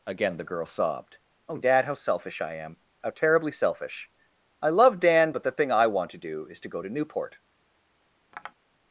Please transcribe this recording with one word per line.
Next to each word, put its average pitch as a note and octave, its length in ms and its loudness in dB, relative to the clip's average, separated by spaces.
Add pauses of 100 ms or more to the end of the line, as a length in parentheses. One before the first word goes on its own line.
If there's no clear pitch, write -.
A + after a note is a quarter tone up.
Again F#2+ 300 -2
the E2 60 -8
girl E2+ 220 -6
sobbed. D#2+ 520 -4 (300)
"Oh, E3 120 -10
Dad, C3 260 4
how C#3+ 80 -6
selfish F#2 480 -4
I E2 140 -6
am! D#2+ 220 -12 (260)
How A2+ 80 -4
terribly D#3+ 400 2
selfish! - 600 -4 (480)
I D3+ 100 0
love G#3 300 6
Dan, E3 320 6
but C3 140 -6
the C3 80 0
thing C#3 200 0
I A2+ 160 6
want F#2+ 240 0
to F#2 60 -18
do D#2 280 -8
is - 160 -16
to G2 80 -12
go E2+ 120 -6
to F#2+ 80 -10
Newport. C3+ 500 -6 (1500)